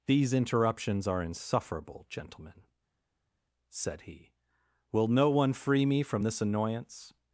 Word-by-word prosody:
"These 135 -1 +3
interruptions 115 -5 +1
are 90 -1 0
insufferable, 85 0 -5
gentlemen," - - -14 1.1
said - - -7
he; - - -20 0.6
"will 110 0 +2
no 135 +5 +5
one 140 -2 +3
free 140 +1 +2
me 140 +1 +2
from 110 -6 -2
this 110 +1 -2
annoyance?" 110 +2 -3
115 Hz, 125 wpm, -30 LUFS, 105-135 Hz, 1.1 s, no